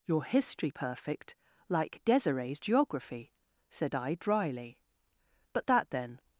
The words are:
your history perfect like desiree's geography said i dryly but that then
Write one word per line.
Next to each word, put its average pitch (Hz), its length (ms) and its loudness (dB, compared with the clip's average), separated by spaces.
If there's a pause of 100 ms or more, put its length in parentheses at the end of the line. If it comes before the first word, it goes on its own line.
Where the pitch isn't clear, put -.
your 160 180 2
history - 480 0
perfect - 680 -6 (340)
like - 360 -2
desiree's 143 560 2
geography 131 720 0 (360)
said 143 260 -2
i 135 200 -2
dryly 151 680 -2 (720)
but - 160 -2
that 247 240 4
then 120 300 -4 (200)